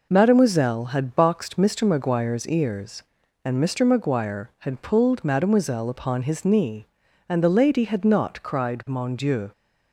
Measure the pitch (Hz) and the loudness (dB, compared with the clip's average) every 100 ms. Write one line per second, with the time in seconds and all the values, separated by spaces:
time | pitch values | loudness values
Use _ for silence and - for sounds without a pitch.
0 | _ 185 226 247 254 170 127 113 120 139 | _ 4 6 6 6 4 0 -2 -4 -4
1 | 131 139 165 - - - 202 - 214 151 | -2 2 2 0 -8 0 0 2 0 0
2 | 127 123 117 120 - 165 135 101 107 - | 0 -2 -2 -4 -2 -2 -2 -4 -10 -18
3 | _ _ _ _ 131 127 165 - 247 247 | _ _ _ _ -4 -2 -2 0 0 0
4 | 170 123 107 101 107 _ 143 131 - 220 | 0 -4 -4 -8 -10 _ -10 -10 -2 2
5 | 247 254 156 135 185 214 151 117 117 123 | 2 0 -2 0 2 0 0 -4 -6 -6
6 | 135 127 123 156 185 214 139 107 - _ | -4 -4 -4 -4 0 2 0 -6 -18 _
7 | _ _ - 175 170 196 285 277 220 208 | _ _ -4 0 2 4 2 2 -2 0
8 | 214 202 110 - - 139 120 120 131 131 | 2 2 0 -8 -8 -4 -4 -6 -8 -6
9 | 123 123 139 127 101 _ _ _ _ | -6 -4 -2 -2 -6 _ _ _ _